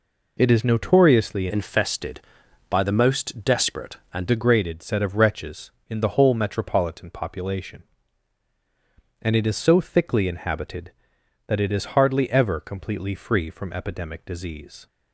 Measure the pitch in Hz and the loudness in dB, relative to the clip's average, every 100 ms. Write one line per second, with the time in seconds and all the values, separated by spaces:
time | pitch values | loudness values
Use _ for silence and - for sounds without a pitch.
0 | _ _ _ - 123 117 123 117 - 185 | _ _ _ 0 4 4 4 0 4 6
1 | 170 117 - 101 92 104 - - 101 - | 8 6 2 -4 -2 -4 0 0 0 -4
2 | 69 - _ _ _ _ _ 92 98 104 | -8 -12 _ _ _ _ _ -2 0 2
3 | 123 135 - 117 104 123 - 71 58 - | 2 2 -8 -8 -2 0 -2 -6 -12 -18
4 | _ 92 90 113 113 117 87 82 - 104 | _ -8 -4 0 2 2 0 -8 -6 -4
5 | 101 101 110 - 76 78 - _ _ 113 | -2 2 2 2 -14 -14 -20 _ _ -4
6 | 104 - 139 117 104 - - 98 85 - | -2 4 4 4 -2 -4 -2 -2 -2 -6
7 | 82 - 82 - 92 98 - - _ _ | -16 -10 -10 -6 -4 -6 -8 -18 _ _
8 | _ _ _ _ _ _ _ _ _ _ | _ _ _ _ _ _ _ _ _ _
9 | _ _ 110 110 110 104 - 180 - 175 | _ _ 0 0 0 0 4 4 4 -2
10 | - 117 92 85 85 80 78 90 85 _ | 0 0 0 -4 -6 -6 -6 -10 -14 _
11 | _ _ _ _ - 101 101 101 - - | _ _ _ _ -4 -2 0 -2 0 2
12 | 135 135 135 131 113 78 - 98 - 104 | 2 0 0 0 0 -2 -6 -12 -8 -6
13 | 98 92 - 110 80 - 190 90 - 90 | -6 -8 -2 -2 -2 -10 -10 -8 -8 -8
14 | 82 80 - 87 87 76 71 - - _ | -10 -10 -10 -8 -8 -10 -16 -20 -20 _
15 | _ | _